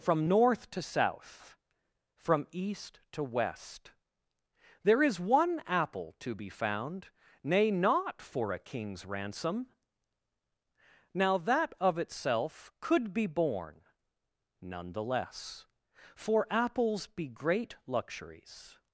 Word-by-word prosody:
From 160 -2 +2
north 225 +4 +5
to 185 0 -5
south, 155 - -2 0.6
from 155 -3 +1
east 190 +2 -7
to 150 - -5
west, 120 -4 -4 0.9
there 220 - +7
is 260 -12 +4
one 305 - +4
apple 175 -5 -1
to 120 - -5
be 100 -1 -10
found, 115 - -4 0.3
nay 195 +9 +5
not 275 - +2
for 115 -6 -3
a 90 - -3
king's 105 -7 -9
ransom. 100 - -4 1.4
Now 190 +1 +4
that 255 - +2
of 185 -2 +3
itself 165 - -3
could 285 - +2
be 225 +1 +1
borne, 95 - -2 0.8
none 90 -1 -10
the 110 - -4
less, 125 +2 -5 0.5
for 215 -1 +2
apples 230 -2 +1
be 175 -8 -8
great 170 - -1
luxuries. - - -8
175 Hz, 115 wpm, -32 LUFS, -, 1.4 s, there